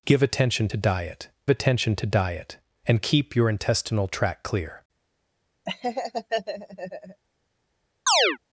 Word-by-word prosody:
Give 140 Hz, -1 st, +5 dB
attention 115 Hz, -3 st, +2 dB
to 105 Hz, -, -5 dB
diet 95 Hz, -5 st, -3 dB, 0.2 s
attention 115 Hz, -3 st, +2 dB
to 95 Hz, -, -4 dB
diet, 95 Hz, -5 st, -2 dB, 0.3 s
and 115 Hz, -2 st, +2 dB
keep 145 Hz, -4 st, +1 dB
your 120 Hz, -1 st, +4 dB
intestinal 110 Hz, -1 st, 0 dB
tract -, -, -3 dB
clear. -, -, -5 dB
110 Hz, 90 wpm, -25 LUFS, 100-120 Hz, 0.3 s, Give